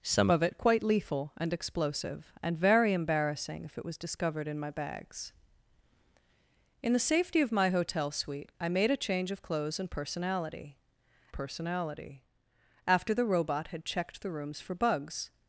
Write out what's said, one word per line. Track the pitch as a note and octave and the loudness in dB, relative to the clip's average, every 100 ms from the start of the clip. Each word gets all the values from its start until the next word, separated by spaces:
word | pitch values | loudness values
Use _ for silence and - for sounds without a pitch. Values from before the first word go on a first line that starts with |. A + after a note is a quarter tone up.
Some | - - G#2 | 2 4 6
of | E3+ | 6
it | E3 - | 4 2
quite | A#3 A3+ | 2 4
lethal | G#3+ G#3+ - C#3+ D3 - | 4 2 2 -4 -4 -4
and | E3 | -4
explosive, | E3 - - D3+ D3 - - - - | -2 -4 -2 -2 -2 -6 -8 -14 -8
and | E3+ D#3+ | -4 2
very | F#3+ A3+ A3+ | 6 6 6
embarrassing | F#3 E3 D#3 D3+ C#3+ - D#3 | 2 2 2 0 -2 -8 -10
if | E3+ - | -10 -8
it | |
was | - D#3+ | -10 -8
discovered | F3 - E3+ D3+ D3+ | -10 -4 -2 -2 -6
in | D3+ | -6
my | D3 | -6
bags. | D3 C#3+ G#1+ - - - - _ _ _ _ _ _ _ _ _ _ _ _ _ _ | -6 -6 -8 -12 -14 -14 -16 _ _ _ _ _ _ _ _ _ _ _ _ _ _
In | - | 0
the | B3 | 2
safety | - D#4+ F4 D#4+ | 4 2 2 2
of | C4+ | 2
my | G#3+ F#3+ | 2 4
hotel | F3+ E3+ F3 D3 | 2 0 -2 -4
suite | - - C#3+ - _ | -4 -6 -8 -10 _
I | E3+ | 0
made | F3+ A3 | 2 2
a | C#4 | 2
change | - F#3 F#3 | 0 -2 -2
of | G3 | -6
clothes | - D#3 D3+ D#3+ | -4 -2 -2 -4
and | F#3+ | -6
personality | - D3 F3 F3+ F#3+ D#3+ - D3 C#3 _ _ _ _ _ | -6 -6 -4 -2 -2 -4 -8 -14 -18 _ _ _ _ _
personality. | - C#3 - E3 F3+ D#3+ D3 D#3+ C#3 _ _ _ _ _ _ - | -8 -6 -6 -4 -2 -4 -6 -12 -16 _ _ _ _ _ _ 4
After | F#3 - | 4 4
the | G#3+ A#3 | 2 4
robot | F3+ D#3 C#3+ D#3+ | 4 4 -2 -2
had | D#3+ | -8
checked | - F3+ E3+ - | -4 -4 -4 -8
the | F#3+ | -6
rooms | D#3 D3 D3+ | -4 -6 -8
for | - F3+ | -8 0
bugs. | A#3+ D#3 D3+ - - _ | 2 2 -2 -8 -10 _